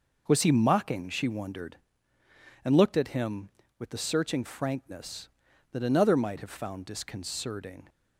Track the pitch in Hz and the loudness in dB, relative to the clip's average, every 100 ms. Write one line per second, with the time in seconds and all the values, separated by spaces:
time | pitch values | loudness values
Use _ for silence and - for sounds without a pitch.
0 | _ _ - 151 165 127 113 196 - 110 | _ _ 2 4 6 6 6 4 2 -8
1 | 90 - 127 107 98 95 85 - _ _ | -6 -4 -4 -4 -8 -8 -12 -14 _ _
2 | _ _ _ _ - - 127 147 202 160 | _ _ _ _ -20 -8 4 6 6 4
3 | 127 127 113 101 98 _ _ _ 117 117 | -2 -2 -4 -6 -10 _ _ _ -12 -8
4 | - 160 160 143 117 - 135 135 _ 90 | -2 0 0 -2 -4 -4 -4 -4 _ -14
5 | - - - _ _ _ _ 127 120 143 | -12 -14 -16 _ _ _ _ -4 2 4
6 | 214 156 113 98 - - 101 95 92 104 | 6 4 0 -6 -12 -10 -8 -8 -10 -12
7 | - 101 87 - 123 104 95 92 95 _ | -10 -10 -8 -8 -6 -8 -10 -16 -20 _
8 | _ | _